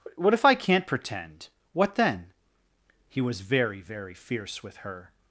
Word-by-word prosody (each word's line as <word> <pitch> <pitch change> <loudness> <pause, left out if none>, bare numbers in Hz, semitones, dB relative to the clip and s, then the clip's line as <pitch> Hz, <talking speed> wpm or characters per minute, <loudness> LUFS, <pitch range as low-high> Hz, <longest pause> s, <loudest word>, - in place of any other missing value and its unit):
What 200 +5 +3
if 235 +3 +3
I 275 -2 +10
can't 185 -4 +2
pretend? 85 - -7 0.2
What 200 +4 +1
then?" 200 - +1 0.8
He 135 - -5
was 120 -6 -3
very, 115 -2 0
very 95 0 -12
fierce 105 +2 -8
with - - -16
her. 90 -3 -13
120 Hz, 160 wpm, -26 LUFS, -, 0.8 s, I